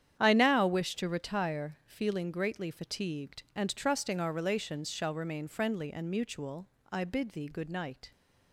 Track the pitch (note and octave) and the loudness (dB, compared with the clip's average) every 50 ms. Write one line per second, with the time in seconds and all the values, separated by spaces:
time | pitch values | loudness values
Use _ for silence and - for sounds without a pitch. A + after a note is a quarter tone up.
0 | _ _ _ _ A3 G#3+ G#3+ A3+ B3 C#4 C#4 B3 G3 F3+ F3+ F#3 F3 - - - | _ _ _ _ 6 8 8 8 8 8 8 6 6 6 4 2 0 0 -2 -2
1 | F#3 F3 E3+ F3 - - G#3 G3+ F#3 E3 D#3 D3 D3 D3+ D3+ _ _ _ - - | -2 -2 -2 -2 -2 -2 0 0 0 0 0 -2 -4 -6 -8 _ _ _ -6 -2
2 | G#3+ G#3+ G3 F#3+ F3 F3 D#3+ F3 F#3+ G#3+ A3 - F#3+ E3 - - - _ - - | 0 0 2 0 -2 -2 0 0 0 0 0 -2 -6 -6 -6 -8 -8 _ -4 -4
3 | G3 F3+ D#3 D3 C#3 - - - - _ _ - G3+ F#3+ - - - C#4 C#4 - | -2 -2 -2 -4 -6 -8 -12 -18 -18 _ _ -2 -2 -2 -2 0 0 0 2 2
4 | - - G3 F3+ E3+ E3 D#3 E3 E3 F#3 G#3 A3 - - D#3 D3 D3+ - - - | 0 -2 0 0 0 0 0 0 0 0 0 0 -2 -4 -6 -6 -4 -6 -4 -2
5 | F3 D#3 D#3 D#3+ E3 E3 D#3 D3+ D3+ D3+ - - A3 A3 A3+ F3+ D#3 D3 - E3 | -2 -2 -2 -2 -4 -4 -4 -4 -6 -6 -2 -2 0 0 0 -2 -4 -6 -6 -6
6 | E3 E3+ F#3 G#3+ A#3+ - - - C#3+ C3+ C#3 E3 F#3+ _ _ _ _ _ - F#3+ | -4 -2 -2 -2 -2 -4 -6 -8 -8 -8 -8 -10 -12 _ _ _ _ _ -4 -4
7 | F#3 F3+ F#3+ C4+ C#4 G#3+ - D#3+ D3 D3 - E3 D#3+ D#3 F3 F#3 F3 C#3 C3 _ | -4 -2 -2 -2 -2 -2 -6 -8 -8 -6 -6 -6 -6 -4 -4 -6 -6 -6 -8 _
8 | - - _ _ _ _ _ _ _ _ | -18 -20 _ _ _ _ _ _ _ _